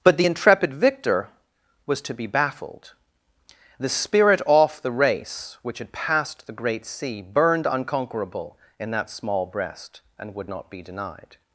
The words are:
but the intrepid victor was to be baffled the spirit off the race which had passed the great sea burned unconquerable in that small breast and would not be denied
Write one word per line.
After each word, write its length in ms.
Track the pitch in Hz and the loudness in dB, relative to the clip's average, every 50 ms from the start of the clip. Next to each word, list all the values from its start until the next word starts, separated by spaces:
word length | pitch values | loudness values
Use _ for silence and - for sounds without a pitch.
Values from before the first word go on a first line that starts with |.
| _ | _
but 140 | 185 165 | 6 6
the 100 | 151 175 | 6 2
intrepid 480 | 175 165 - - 214 196 196 - 147 | 0 0 4 6 6 6 6 2 -4
victor 560 | 131 143 214 269 269 - - 120 98 90 101 - _ _ _ _ _ _ _ _ _ _ _ | -2 2 2 2 2 2 -2 0 0 0 -2 -6 _ _ _ _ _ _ _ _ _ _ _
was 140 | - 143 - | -4 -4 -4
to 120 | - - 123 | -4 -10 -8
be 120 | 110 117 | -8 -8
baffled 680 | 101 98 135 147 139 - - - - - - - - _ _ _ _ _ _ _ _ _ _ _ _ _ _ _ _ _ _ | -2 0 0 0 -2 -4 -10 -14 -14 -14 -18 -20 -20 _ _ _ _ _ _ _ _ _ _ _ _ _ _ _ _ _ _
the 100 | 127 131 | -4 -4
spirit 520 | - - - - - 208 208 208 196 175 - | -2 -4 -2 2 4 4 6 6 4 4 4
off 340 | 156 147 151 156 151 - - | 4 6 6 6 4 2 -6
the 100 | - 131 | -6 -4
race 680 | 120 123 139 131 107 76 - - - - - - - _ | 0 2 2 2 2 0 -6 -12 -14 -14 -14 -16 -18 _
which 160 | _ 123 113 - | _ -8 -8 -8
had 140 | 117 - | -12 -12
passed 540 | - - - - 160 156 147 - - - - | -10 -8 -4 0 0 0 -2 -4 -12 -16 -16
the 60 | - | -16
great 320 | 110 107 113 120 113 113 117 | -12 -4 -4 -4 -4 -4 -8
sea 380 | - - - - 131 113 104 | -14 -12 -8 -8 -8 -8 -8
burned 440 | 95 92 104 143 160 165 165 165 156 | -12 -2 2 2 4 4 2 2 0
unconquerable 920 | - - 131 127 - - 135 127 120 - 110 101 90 87 95 80 - _ _ _ _ _ _ | 0 -2 -2 -2 -2 -4 -4 -4 -4 -6 -6 -6 -6 -6 -10 -10 -10 _ _ _ _ _ _
in 120 | 107 110 | -8 -4
that 200 | 113 110 - - | -4 -4 -4 -4
small 340 | - - - 107 101 95 90 | -10 -10 -4 -2 -2 -2 -2
breast 560 | 92 87 104 92 82 80 - - - - - _ _ _ - | -2 -4 -4 -4 -4 -8 -14 -20 -20 -20 -20 _ _ _ -14
and 160 | 98 107 98 | -14 -12 -10
would 160 | 101 95 98 | -10 -10 -8
not 220 | 98 87 - _ | -10 -10 -10 _
be 120 | - 92 | -16 -16
denied 540 | 85 92 90 98 101 92 76 - - _ - _ _ _ | -14 -12 -10 -8 -8 -10 -10 -14 -20 _ -20 _ _ _